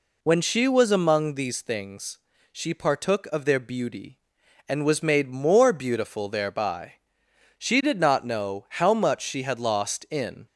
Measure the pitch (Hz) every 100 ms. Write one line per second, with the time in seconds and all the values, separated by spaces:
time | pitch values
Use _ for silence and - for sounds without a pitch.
0 | _ _ 156 170 - 226 262 254 233 202
1 | 165 156 151 139 131 117 - 107 98 98
2 | - - _ _ _ - 160 165 165 143
3 | - 202 - 156 139 135 120 127 120 104
4 | 113 _ _ _ _ _ - 139 147 151
5 | 160 147 135 131 143 208 262 165 127 113
6 | 104 110 101 107 101 104 101 87 80 _
7 | _ _ _ _ _ _ - 247 277 214
8 | 156 135 120 110 101 98 _ - 180 220
9 | 175 127 - 143 131 117 117 104 104 -
10 | - 151 107 90 107